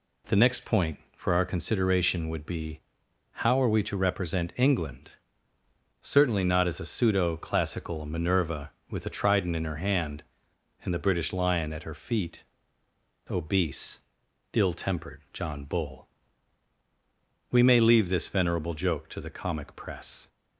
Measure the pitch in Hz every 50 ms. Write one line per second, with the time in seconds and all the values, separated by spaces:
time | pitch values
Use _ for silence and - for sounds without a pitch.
0 | _ _ _ _ _ - 101 98 117 127 - - - - - 101 87 80 78 -
1 | _ _ _ - - 101 87 90 90 - - 87 - - 110 95 95 92 92 92
2 | 87 - - 87 80 80 80 80 76 - 87 82 78 78 78 - _ _ _ _
3 | _ _ _ _ _ _ _ - - 117 127 135 131 117 107 110 98 - - 95
4 | 95 92 90 - 92 80 - 90 85 85 - - 123 143 135 98 82 71 65 65
5 | - - - _ _ _ _ _ _ _ _ _ _ _ _ _ _ _ _ _
6 | - - - 143 147 127 110 98 92 90 90 90 90 90 80 - 87 - - -
7 | 123 113 98 95 90 85 82 80 - - - 95 85 - - 92 - - 85 78
8 | 76 76 78 82 85 87 92 92 87 80 80 73 73 - _ _ _ _ 107 95
9 | - - - - - 104 101 101 90 87 85 80 80 78 76 73 87 101 101 90
10 | 82 73 73 73 - _ _ _ _ _ _ _ _ _ _ _ - 95 87 85
11 | - 98 92 87 80 - - 92 90 90 90 85 80 78 78 80 - 82 76 -
12 | - - 120 110 87 85 - - _ _ _ _ _ _ _ _ _ _ _ _
13 | _ _ _ _ _ - 110 92 80 78 98 95 87 69 - - - - - -
14 | _ _ _ _ _ _ _ _ _ _ - 113 101 90 85 - - 101 92 80
15 | - 71 69 69 _ _ - - 90 80 76 71 69 69 - 87 78 71 67 -
16 | - _ _ _ _ _ _ _ _ _ _ _ _ _ _ _ _ _ _ _
17 | _ _ _ _ _ _ _ _ _ _ - 123 123 127 123 120 113 113 120 113
18 | 98 90 95 85 - - - 95 90 87 85 85 76 85 82 78 92 90 82 73
19 | - _ - - 78 78 - - - 92 82 76 71 - - - - - 71 67
20 | - - - - - _ _ _ _ _ _